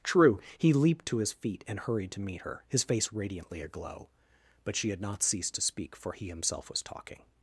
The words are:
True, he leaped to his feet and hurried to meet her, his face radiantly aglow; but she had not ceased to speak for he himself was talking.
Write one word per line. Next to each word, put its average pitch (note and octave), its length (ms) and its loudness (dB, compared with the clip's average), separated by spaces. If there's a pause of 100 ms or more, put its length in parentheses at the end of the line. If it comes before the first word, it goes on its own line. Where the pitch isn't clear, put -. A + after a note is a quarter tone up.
True, D3+ 360 8 (180)
he D#3+ 160 6
leaped D#3 340 4
to B2 100 0
his G#2+ 160 0
feet - 340 -6
and G#2 120 -6
hurried G#2 320 -2
to G2 100 -8
meet F#2 200 -6
her, - 260 -10
his C3 160 0
face - 300 0
radiantly G2 480 -6
aglow; - 480 -10 (540)
but - 120 -4
she - 140 0
had F#2 120 -4
not G2+ 220 -4
ceased - 320 -2
to - 60 -4
speak - 340 -4
for - 180 -8
he - 140 -8
himself - 420 -4
was - 120 -6
talking. - 420 -14 (200)